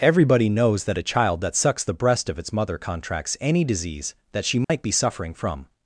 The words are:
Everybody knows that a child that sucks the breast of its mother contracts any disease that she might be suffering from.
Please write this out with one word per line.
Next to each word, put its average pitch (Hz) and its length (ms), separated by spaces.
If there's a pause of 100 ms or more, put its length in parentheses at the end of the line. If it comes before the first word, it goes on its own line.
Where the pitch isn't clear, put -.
Everybody 131 480
knows 107 360
that 95 120
a 87 60
child 95 380
that 90 140
sucks - 280
the 101 100
breast 120 340
of 80 120
its 85 120
mother 107 280
contracts 82 600
any 165 240
disease 85 520 (160)
that 101 140
she - 120
might 135 240
be 113 80
suffering 98 460
from. 73 320 (180)